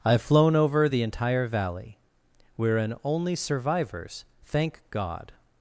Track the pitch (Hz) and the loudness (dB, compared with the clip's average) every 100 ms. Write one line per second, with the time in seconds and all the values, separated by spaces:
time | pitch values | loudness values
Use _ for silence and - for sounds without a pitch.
0 | 110 120 - 151 160 156 151 147 151 131 | 2 2 4 6 6 4 2 2 2 2
1 | 110 - 120 127 120 110 95 90 117 - | -2 -2 -2 -2 -2 -2 -4 -6 -14 -20
2 | _ _ _ _ _ - 113 110 110 117 | _ _ _ _ _ -2 0 2 0 -4
3 | 143 165 175 175 - 139 127 175 135 87 | -4 -2 -2 -4 -4 -4 -2 -2 -4 -8
4 | 80 - - _ - 147 160 - _ 107 | -12 -16 -20 _ -4 -2 -2 -6 _ -6
5 | 92 82 - - _ _ | -4 -8 -14 -20 _ _